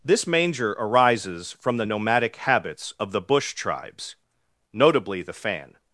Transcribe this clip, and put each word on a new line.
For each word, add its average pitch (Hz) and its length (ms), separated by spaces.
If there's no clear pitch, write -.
This 190 220
manger 165 460
arises 110 880
from 120 180
the 110 80
nomadic 110 540
habits 92 600
of 101 140
the 104 80
bush 135 340
tribes, - 640
notably 104 500
the 87 120
Fan. 85 400